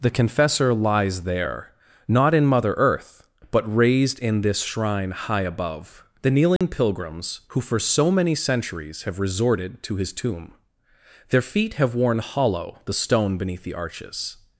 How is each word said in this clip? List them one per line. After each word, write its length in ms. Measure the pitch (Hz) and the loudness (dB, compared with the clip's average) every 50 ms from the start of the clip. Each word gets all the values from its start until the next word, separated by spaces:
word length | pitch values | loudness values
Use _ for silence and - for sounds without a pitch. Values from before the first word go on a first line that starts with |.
The 100 | - 120 | 2 2
Confessor 600 | - - 117 113 - - 147 147 - - 139 127 120 | 4 4 2 2 4 2 2 2 2 2 2 2 2
lies 500 | 110 110 107 104 104 101 98 92 92 85 | 2 2 2 2 2 2 0 -2 -4 -4
there, 500 | 92 90 90 87 69 58 58 - - _ _ _ _ _ _ _ | -4 -2 -2 -2 -4 -6 -8 -12 -16 _ _ _ _ _ _ _
not 260 | - 110 123 135 151 160 | 2 2 4 4 4 4
in 120 | 156 147 | 4 4
mother 280 | 139 131 123 110 104 - - | 4 4 4 2 0 2 2
earth, 500 | 131 131 82 - - - - _ _ _ _ _ - _ | 2 2 2 -2 -6 -18 -20 _ _ _ _ _ -12 _
but 240 | - 113 110 110 107 | 0 0 2 2 2
raised 420 | 113 120 123 127 131 135 127 127 - | 4 4 6 4 4 2 0 -2 -4
in 220 | 123 113 107 104 | -2 0 0 2
this 220 | 101 104 98 - | 2 0 0 0
Shrine 500 | - - - 117 110 107 104 98 95 92 | -4 -6 -4 -2 -2 -2 -2 -2 -4 -6
high 300 | 90 - - - 110 101 | -6 -8 -6 -4 -2 -2
above 640 | 95 90 85 90 90 85 80 78 85 - - - - _ _ _ | -2 -4 -4 -4 -6 -6 -6 -10 -14 -18 -20 -20 -20 _ _ _
the 80 | - 135 | 0 2
kneeling 380 | 135 139 156 175 180 180 185 175 | 4 4 4 4 2 2 0 -4
pilgrims 720 | - - 127 107 92 92 87 80 78 85 87 - - - _ _ | 0 0 0 0 0 -2 -6 -8 -10 -10 -10 -10 -12 -14 _ _
who 120 | - 131 | -4 -4
for 200 | 123 - 120 107 | -2 0 -2 -2
so 300 | - - - - 147 175 | 0 0 2 2 4 4
many 240 | 190 190 175 170 160 | 4 2 2 0 0
centuries 720 | - - - 131 120 107 - - 82 76 78 80 - - | -2 0 0 -2 -2 -2 -4 -8 -10 -10 -12 -14 -8 -8
have 160 | 101 85 92 | -8 -4 -2
resorted 640 | 98 95 92 92 117 123 117 90 92 92 - - | -2 -2 0 0 2 2 2 2 0 -8 -10 -12
to 140 | - - 107 | -8 -6 -4
his 160 | 95 95 - | -4 -4 -4
tomb. 420 | - - - 123 98 85 82 - - _ _ _ _ _ _ _ _ _ _ _ - - _ _ | -6 -4 -4 -4 -4 -4 -10 -14 -18 _ _ _ _ _ _ _ _ _ _ _ -20 -20 _ _
Their 120 | - 127 | 2 2
feet 360 | 123 - - 208 220 220 - | 2 2 -2 -2 -2 -2 0
have 200 | - 143 123 117 | 0 0 0 2
worn 240 | 120 123 120 117 | 0 2 2 2
hollow 600 | 113 107 - - 139 135 113 92 85 82 87 - - _ | 0 -4 -4 -2 0 0 2 0 -2 -6 -10 -14 -12 _
the 80 | - 98 | -6 -6
stone 440 | - - - 123 113 107 98 95 | -6 0 0 2 2 2 0 -2
beneath 260 | 90 92 92 90 90 - | -2 -4 -6 -6 -8 -10
the 100 | 90 80 | -10 -8
arches. 640 | - 85 82 - - - - - - - - - - _ _ _ | -6 -8 -8 -8 -14 -16 -14 -12 -12 -12 -12 -14 -16 _ _ _